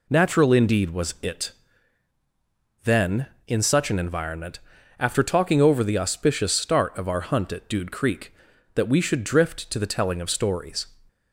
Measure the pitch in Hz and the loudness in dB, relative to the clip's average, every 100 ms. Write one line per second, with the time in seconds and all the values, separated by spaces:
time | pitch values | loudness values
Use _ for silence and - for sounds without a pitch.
0 | _ 143 180 - 139 127 113 107 92 87 | _ 0 2 4 6 6 4 2 0 -2
1 | 87 - 95 - - _ _ _ _ _ | -6 -6 -8 -8 -12 _ _ _ _ _
2 | _ _ _ _ _ _ _ _ 113 113 | _ _ _ _ _ _ _ _ 2 2
3 | 90 104 139 _ - 113 107 143 - 98 | 2 -2 -4 _ -4 -2 2 2 2 -4
4 | 87 85 80 82 87 - - - _ - | -2 -6 -6 -8 -12 -16 -20 -20 _ -6
5 | 123 - 127 175 185 147 147 139 104 104 | -2 0 2 0 2 4 6 4 0 -2
6 | 92 - 151 - 95 - - 156 95 - | -2 0 -2 0 -2 -2 0 -2 -2 -4
7 | 92 90 - 135 90 87 _ 104 90 - | -4 -4 -2 -2 -2 -8 _ -6 -6 -2
8 | 131 87 - _ _ _ _ - 104 151 | -2 -2 -12 _ _ _ _ -2 2 2
9 | - 139 101 143 165 - - 110 101 - | 2 -4 0 2 2 -4 -10 -6 -4 -2
10 | 95 87 85 - 107 87 76 - - _ | -2 -2 -4 -2 -2 -2 -6 -10 -10 _
11 | _ _ _ | _ _ _